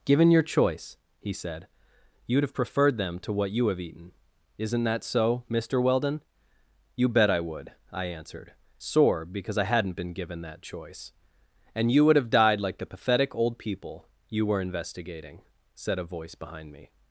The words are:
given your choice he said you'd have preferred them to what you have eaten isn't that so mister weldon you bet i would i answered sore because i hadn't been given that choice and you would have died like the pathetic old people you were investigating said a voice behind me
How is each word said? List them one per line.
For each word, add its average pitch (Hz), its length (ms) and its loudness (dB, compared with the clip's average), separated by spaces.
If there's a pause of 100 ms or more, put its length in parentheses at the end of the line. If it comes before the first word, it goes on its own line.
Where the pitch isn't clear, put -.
given 160 280 6
your 165 120 6
choice - 540 0 (220)
he 104 140 -6
said 82 340 -10 (580)
you'd 143 180 2
have 139 120 -6
preferred 139 420 2
them 90 220 -4
to 107 140 -6
what 101 180 0
you 117 160 0
have 92 120 0
eaten 85 340 -12 (440)
isn't 110 260 -2
that 113 200 0
so 117 440 0
mister 117 320 -2
weldon 131 440 0 (720)
you 123 120 2
bet 110 220 4
i 90 100 2
would 80 340 -8 (180)
i 92 140 -6
answered 82 480 -12 (260)
sore 101 460 2
because 95 340 -4
i 98 60 2
hadn't 101 300 0
been 87 180 -6
given 87 280 -8
that 80 220 -12
choice - 500 -14 (600)
and 117 160 0
you 143 140 6
would 151 100 6
have 123 160 2
died 110 280 4
like 98 200 -4
the - 120 -10
pathetic 127 440 -2
old 117 240 -2
people 82 500 -10 (180)
you 107 200 -2
were 104 140 0
investigating 85 840 -8 (320)
said 95 240 -4
a 87 140 -8
voice 80 200 -10
behind 80 380 -14
me 71 200 -20 (200)